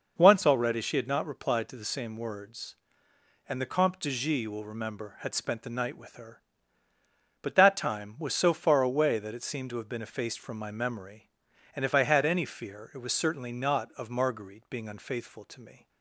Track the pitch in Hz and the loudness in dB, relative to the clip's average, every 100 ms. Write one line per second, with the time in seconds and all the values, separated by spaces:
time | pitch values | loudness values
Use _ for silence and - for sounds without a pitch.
0 | _ - 175 202 151 131 120 113 - 147 | _ 8 8 10 6 4 2 0 0 -2
1 | 120 139 175 127 - 117 110 120 107 - | 0 -2 -4 -6 0 0 0 -8 -8 -6
2 | 117 110 113 101 101 - - - _ _ | -6 -6 -8 -8 -12 -14 -16 -18 _ _
3 | _ _ _ _ - 127 131 - 185 185 | _ _ _ _ -8 -6 -2 2 2 2
4 | 151 127 139 143 110 104 107 110 110 104 | -6 -4 -2 -2 -2 -6 -8 -6 -6 -6
5 | 104 - 135 - - 117 123 120 123 - | -12 -8 -6 -4 -4 -6 -6 -4 -4 -6
6 | 107 - 113 117 _ _ _ _ _ _ | -18 -16 -18 -18 _ _ _ _ _ _
7 | _ _ _ _ 104 - 196 - 143 104 | _ _ _ _ 2 8 8 6 -2 -4
8 | 104 113 147 - 175 160 - 143 127 139 | -8 -8 -6 2 2 4 4 4 4 4
9 | 151 113 107 117 - 139 131 120 107 117 | 2 2 -4 -8 -8 -6 -6 -6 -6 -8
10 | 110 - 117 - - 110 107 107 123 113 | -6 -4 -4 -6 -10 -8 -8 -4 -4 -4
11 | 95 107 _ _ _ _ - - 131 139 | -12 -18 _ _ _ _ -14 -4 2 2
12 | 127 147 147 180 131 - 107 101 110 139 | 6 4 4 0 -4 -8 -12 -12 -14 -12
13 | 117 - 160 160 123 120 135 139 110 - | -6 -2 -2 -2 -8 -4 0 0 -2 -10
14 | 113 123 131 110 98 104 _ 120 107 104 | -6 0 0 -2 -14 -16 _ -10 -8 -12
15 | - 123 - - 104 - 113 123 _ _ | -8 -8 -8 -18 -18 -18 -20 -20 _ _